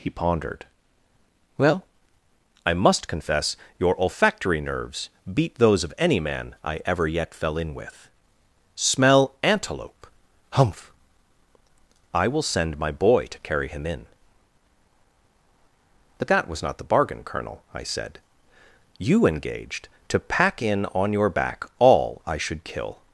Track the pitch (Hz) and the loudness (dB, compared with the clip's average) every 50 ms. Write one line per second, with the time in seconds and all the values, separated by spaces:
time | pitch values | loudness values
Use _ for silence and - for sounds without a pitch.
0 | - - - - 85 85 87 80 69 58 - - - _ _ _ _ _ _ _ | -8 -8 -6 -2 0 0 0 0 -4 -8 -10 -12 -16 _ _ _ _ _ _ _
1 | _ _ _ _ _ _ _ _ _ _ _ - 135 151 165 190 - _ _ _ | _ _ _ _ _ _ _ _ _ _ _ 2 2 2 2 0 -6 _ _ _
2 | _ _ _ _ _ _ _ _ _ _ _ _ _ 85 85 87 107 175 190 - | _ _ _ _ _ _ _ _ _ _ _ _ _ -2 0 4 4 4 4 2
3 | - - - 78 - - 78 73 - - - - - - _ _ 87 87 92 - | -4 -6 -8 -6 -4 -2 -2 -2 -2 -4 -8 -10 -16 -20 _ _ 0 0 2 2
4 | 92 87 - - 214 214 - - - 98 85 76 73 69 69 62 60 60 - - | 0 -2 2 2 0 0 0 -2 -2 -2 -2 -2 -2 -4 -6 -6 -8 -10 -12 -14
5 | - - _ _ _ - 92 143 160 165 _ - 120 110 104 90 87 82 - - | -14 -14 _ _ _ -4 -2 -2 -2 -2 _ 4 6 6 6 4 2 -4 -4 -2
6 | 160 180 139 90 76 73 71 62 60 64 - _ - - 78 80 - - 90 87 | 2 2 2 2 0 -2 -6 -6 -8 -12 -14 _ -8 -8 -8 -4 -2 -2 0 0
7 | 82 80 80 82 80 - - - - 80 78 82 82 78 69 - - - - - | 0 0 0 -2 -4 -4 -6 -6 -4 -4 -2 -4 -6 -6 -8 -12 -14 -16 -18 -20
8 | - _ _ _ _ _ _ _ _ _ _ _ _ _ _ - - - - - | -20 _ _ _ _ _ _ _ _ _ _ _ _ _ _ -4 -2 -2 2 4
9 | 131 135 135 135 135 - _ _ - 165 214 208 - - 73 65 - - _ _ | 4 6 6 6 4 2 _ _ 0 0 0 0 -4 -8 -10 -10 -12 -16 _ _
10 | - - _ _ _ _ _ _ _ _ - - 139 104 82 - - - _ _ | -20 -20 _ _ _ _ _ _ _ _ 2 2 2 2 2 -8 -18 -20 _ _
11 | _ _ _ _ _ _ _ _ _ _ _ _ _ _ _ _ _ _ _ _ | _ _ _ _ _ _ _ _ _ _ _ _ _ _ _ _ _ _ _ _
12 | _ _ - 85 92 120 139 156 113 - - 92 82 82 78 73 76 76 73 - | _ _ 0 0 0 2 0 -2 -4 -2 -2 -2 -2 -2 -2 -4 -6 -6 -2 2
13 | 95 104 123 87 62 - - - - - 80 71 69 67 85 73 73 82 82 62 | 4 6 6 6 2 -4 -12 -16 -6 -4 -2 -2 -2 -4 -8 -8 -6 -6 -8 -8
14 | 57 _ _ _ _ _ _ _ _ _ _ _ _ _ _ _ _ _ _ _ | -12 _ _ _ _ _ _ _ _ _ _ _ _ _ _ _ _ _ _ _
15 | _ _ _ _ _ _ _ _ _ _ _ _ _ _ _ _ _ _ _ _ | _ _ _ _ _ _ _ _ _ _ _ _ _ _ _ _ _ _ _ _
16 | _ _ _ _ - - 190 196 - - 85 - - 71 65 - - - - 147 | _ _ _ _ -2 0 0 0 0 -4 -10 -6 -6 -8 -8 -8 -2 2 2 2
17 | 143 - - 57 - - - 65 57 55 55 - _ _ - 62 62 - - 55 | 2 0 -4 -12 -12 -10 -8 -8 -8 -8 -14 -16 _ _ -14 -12 -10 -8 -8 -8
18 | 55 53 - - _ _ _ _ _ _ _ _ - _ _ _ _ _ _ _ | -8 -10 -14 -20 _ _ _ _ _ _ _ _ -20 _ _ _ _ _ _ _
19 | 92 117 185 233 214 95 80 73 - 64 57 55 55 - - - - - _ _ | 0 2 2 4 4 2 0 -2 -6 -8 -8 -8 -10 -12 -14 -14 -14 -18 _ _
20 | _ _ - 95 - _ - - - 98 - - 123 107 104 98 101 - - 92 | _ _ -4 -4 -2 _ 0 0 0 0 0 -2 -2 0 0 0 -2 -2 -2 -2
21 | 95 104 104 104 107 101 80 - 65 64 - - - - _ _ 120 131 117 78 | 0 0 2 2 0 0 0 0 -2 -2 -6 -10 -14 -16 _ _ 8 8 8 6
22 | 64 57 60 - _ - 80 76 - - 82 78 _ - - 69 57 52 53 - | 4 -2 -8 -10 _ -6 -6 -4 -4 -6 -6 -8 _ -10 -10 -8 -8 -8 -10 -16
23 | _ _ | _ _